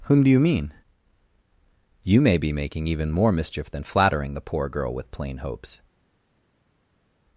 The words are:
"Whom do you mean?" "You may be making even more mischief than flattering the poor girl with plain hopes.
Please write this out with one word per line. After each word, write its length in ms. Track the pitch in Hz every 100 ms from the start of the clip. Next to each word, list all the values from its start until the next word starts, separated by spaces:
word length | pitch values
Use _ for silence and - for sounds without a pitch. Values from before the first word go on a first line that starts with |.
"Whom 180 | - 143
do 80 | 135
you 80 | 131
mean?" 340 | 160 120 71 - _ _ _ _ _ _ _ _ _ _ _ _
"You 180 | - 110
may 180 | 143 87
be 120 | 76
making 360 | 73 73 80 80
even 240 | 78 78
more 200 | 80 113
mischief 380 | 85 78 - -
than 140 | 73
flattering 500 | 71 98 95 76 71
the 80 | 71
poor 260 | - 80 71
girl 240 | 71 65
with 200 | 64 -
plain 260 | - 71 67
hopes. 440 | 73 58 - - _ _ _ _ _ _ _ _ _ _ _ _ _ _ _